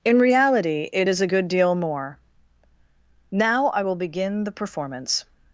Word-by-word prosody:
In 235 +1 +5
reality 250 - +3
it 190 0 +2
is 190 0 +1
a 195 - +2
good 190 0 0
deal 180 0 +3
more. 150 -5 -5 1.1
"Now 225 +7 +2
I 205 - -1
will 190 -2 -2
begin 185 +4 -4
the 210 - -5
performance." 150 -11 -4
190 Hz, 150 wpm, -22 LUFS, 175-210 Hz, 1.1 s, In